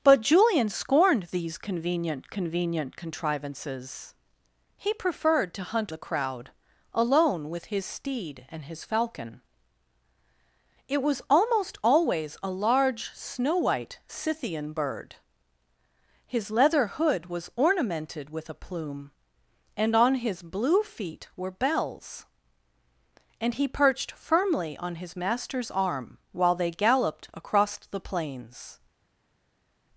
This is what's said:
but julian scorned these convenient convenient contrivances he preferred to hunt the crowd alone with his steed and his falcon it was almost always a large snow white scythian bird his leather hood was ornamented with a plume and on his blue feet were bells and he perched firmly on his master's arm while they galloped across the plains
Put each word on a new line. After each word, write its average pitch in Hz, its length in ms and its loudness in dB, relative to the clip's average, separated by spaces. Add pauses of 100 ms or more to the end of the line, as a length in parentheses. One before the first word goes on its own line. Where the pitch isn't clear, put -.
but 269 180 8
julian 339 480 4
scorned 277 600 2
these 170 300 -4
convenient 170 680 -4
convenient 170 680 -2
contrivances 143 1160 -6 (640)
he 415 160 -2
preferred 311 600 0
to 196 80 -6
hunt 214 280 -4
the 156 100 -8
crowd 131 540 -4 (420)
alone 233 560 2
with 170 160 -6
his 196 180 -2
steed 180 640 -8
and 156 160 -10
his 151 180 -10
falcon 156 580 -4 (1500)
it 277 140 0
was 277 300 0
almost 415 520 4
always 220 600 2
a 190 80 -2
large 226 640 0
snow 285 420 -2
white 165 500 0
scythian 165 680 -4
bird 139 420 -4 (1120)
his 214 240 -2
leather 269 340 4
hood 196 460 0
was 175 260 -6
ornamented 190 760 0
with 156 180 -8
a 156 60 -8
plume 143 560 -8 (640)
and 220 180 0
on 240 200 6
his 226 280 -4
blue 233 400 2
feet - 540 -8
were 185 140 -4
bells 185 720 -4 (1120)
and 240 140 0
he 277 120 0
perched 269 460 2
firmly 320 640 0
on 175 180 -6
his 170 200 -12
master's 233 560 -4
arm 151 460 -2 (160)
while 180 220 4
they 175 160 0
galloped 214 640 0
across 202 440 0
the - 240 -8
plains 135 800 -8 (1160)